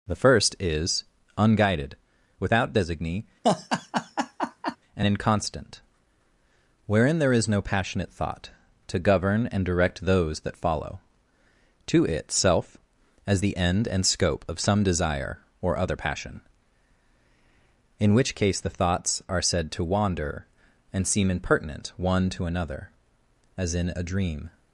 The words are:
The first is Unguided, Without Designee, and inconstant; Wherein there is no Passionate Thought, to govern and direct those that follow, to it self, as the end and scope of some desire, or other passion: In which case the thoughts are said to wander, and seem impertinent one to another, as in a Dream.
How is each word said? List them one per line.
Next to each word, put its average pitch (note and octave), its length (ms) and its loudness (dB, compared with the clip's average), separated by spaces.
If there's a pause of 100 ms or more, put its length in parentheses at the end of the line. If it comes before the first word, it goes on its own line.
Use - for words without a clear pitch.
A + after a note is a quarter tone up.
The E2+ 80 -4
first B2+ 440 4
is E2 440 -2 (340)
Unguided, G2 580 2 (440)
Without A2+ 340 0
Designee, E2+ 520 -2 (1700)
and G2+ 100 0
inconstant; - 760 -2 (1040)
Wherein B2 320 4
there C3+ 140 4
is A2+ 160 2
no G2+ 120 2
Passionate F#2+ 520 -4
Thought, - 380 -8 (360)
to F#2+ 120 -4
govern G2 480 2
and F#2+ 180 -2
direct F2 400 0
those E2+ 360 2
that - 160 -8
follow, D#2+ 440 -4 (840)
to D#3+ 180 4
it - 260 -4
self, - 460 2 (500)
as G2 140 2
the G2 180 0
end F#2 300 2
and F#2 180 -2
scope - 420 0
of E2 120 -8
some G#2 240 2
desire, D#2+ 560 -2 (220)
or F2+ 160 0
other E2+ 180 -2
passion: - 460 -8 (1600)
In G#2 140 4
which C3 220 2
case G2 240 0
the - 120 -6
thoughts - 600 -2
are F2+ 120 0
said E2+ 320 -2
to F#2 100 -4
wander, F2 640 -2 (460)
and F#2+ 160 -2
seem F#2+ 240 2
impertinent - 640 -2
one F#2 360 0
to F2+ 160 -6
another, E2+ 440 -6 (680)
as F2+ 160 -4
in F2 220 -2
a F2+ 80 -4
Dream. E2+ 480 -4 (220)